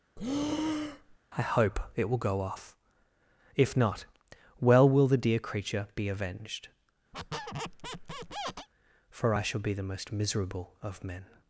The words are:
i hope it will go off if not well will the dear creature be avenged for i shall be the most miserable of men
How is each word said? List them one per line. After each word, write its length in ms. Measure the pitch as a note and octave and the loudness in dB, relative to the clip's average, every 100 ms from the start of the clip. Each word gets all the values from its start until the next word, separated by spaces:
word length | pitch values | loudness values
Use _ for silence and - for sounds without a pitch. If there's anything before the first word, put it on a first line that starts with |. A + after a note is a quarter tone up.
| _ - A#3 C#4+ D4 D4+ D#4 D4+ D4+ C#4+ _ - _ - | _ -10 -4 -2 -2 0 0 -2 -6 -12 _ -20 _ -4
i 40 | |
hope 380 | - - G#2 - - | 0 2 2 0 -6
it 140 | - G#2 | -4 -2
will 80 | B2 | 0
go 240 | A2+ G2 | 0 0
off 340 | F#2+ - - _ _ _ _ _ _ _ _ | -4 -8 -14 _ _ _ _ _ _ _ _
if 200 | - C3 | 2 2
not 300 | C3 A2+ F#2 - _ _ - - - | 4 2 0 -12 _ _ -20 -20 2
well 280 | A#2+ B2 C#3 | 8 10 10
will 180 | C3+ C#3 | 8 6
the 100 | C3 | 4
dear 220 | A2+ A2+ | 4 0
creature 480 | - G#2 - G#2 G2+ | -2 -6 -4 -6 -4
be 140 | - G2+ | -4 -4
avenged 600 | G2 F#2+ G2+ G#2+ - - _ _ _ _ - - A#5 G#5+ - - - - A#4 - C5+ - F5 F5 - - _ _ _ _ | -2 -6 -8 -12 -12 -14 _ _ _ _ -16 -10 -10 -8 -8 -8 -10 -12 -12 -12 -12 -10 -8 -8 -10 -18 _ _ _ _
for 240 | - A#2 | -4 0
i 100 | G#2 | 0
shall 200 | G2+ A2 | -2 -4
be 120 | G#2 | -4
the 100 | G2+ | -4
most 280 | F#2+ F#2+ - | -6 -8 -6
miserable 600 | G#2 G#2 A2 F#2+ F#2+ F2 _ | -2 -2 -2 -4 -6 -12 _
of 220 | G#2 F#2 | -12 -10
men 220 | F#2+ F2+ F#2 - | -12 -12 -16 -20